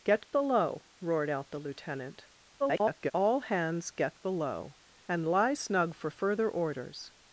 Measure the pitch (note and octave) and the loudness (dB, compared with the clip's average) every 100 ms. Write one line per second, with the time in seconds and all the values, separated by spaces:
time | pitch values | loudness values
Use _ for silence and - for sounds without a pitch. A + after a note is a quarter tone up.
0 | - G#3+ - C#4+ C#4 A#3+ E3 - - - | 4 2 2 0 4 4 2 -2 -12 -8
1 | E3+ E3 D3 C#3 C#3+ D3 D3 C#3 - C#3 | 0 0 2 -2 -4 -8 -8 -8 -6 -6
2 | C3 - - - - - C#4 - G#3+ - | -8 -14 -20 -20 -20 -2 0 2 0 0
3 | C#3 F3+ G3+ C4 - F#3+ E3 E3+ - - | -2 2 2 2 0 0 0 -2 -6 -2
4 | D3 - F#3+ F#3 C#3+ F#2 E2 - - - | -2 -2 -4 -2 -2 -4 -8 -14 -20 -18
5 | - F3 D#3+ F#3 A#3 C#4+ - F#3+ E3+ E3 | -4 -2 2 4 4 0 0 2 2 -2
6 | D#3 - G3 G#3 A3 - D#3+ C3+ B2 - | -8 -2 -2 0 0 0 -2 -4 -10 -12
7 | - - - | -16 -20 -20